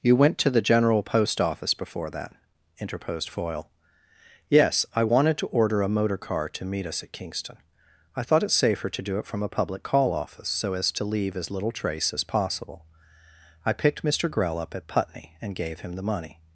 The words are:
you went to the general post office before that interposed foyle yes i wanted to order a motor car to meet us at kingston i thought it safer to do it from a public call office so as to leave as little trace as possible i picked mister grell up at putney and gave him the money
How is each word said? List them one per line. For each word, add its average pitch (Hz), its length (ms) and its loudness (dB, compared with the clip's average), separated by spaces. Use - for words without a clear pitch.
you 123 140 8
went 143 240 4
to - 100 2
the 123 140 2
general 113 400 4
post - 360 2
office 85 360 0
before 82 340 -8
that 78 240 -10
interposed 90 500 -6
foyle 82 400 -6
yes 139 340 4
i 117 80 2
wanted 139 340 4
to 185 100 -4
order 107 360 2
a 98 60 0
motor 107 280 0
car 80 320 -4
to - 160 -8
meet 95 220 -4
us - 160 -8
at - 80 -18
kingston - 460 -12
i 127 80 -4
thought 160 200 4
it 202 60 -4
safer - 400 2
to - 120 -6
do 98 180 -2
it - 80 -8
from 104 160 -4
a 104 120 -6
public 95 280 -2
call 135 280 2
office - 380 -6
so 98 240 -2
as 92 200 -2
to - 120 -4
leave 104 320 -2
as 90 140 -6
little 98 200 -2
trace 78 420 -4
as - 100 -4
possible - 640 -4
i 110 100 2
picked - 300 0
mister 151 240 0
grell 90 300 0
up 85 160 -6
at 92 140 -10
putney - 520 -2
and 98 160 -8
gave 82 260 -6
him 87 120 -8
the 95 160 -4
money 82 320 -4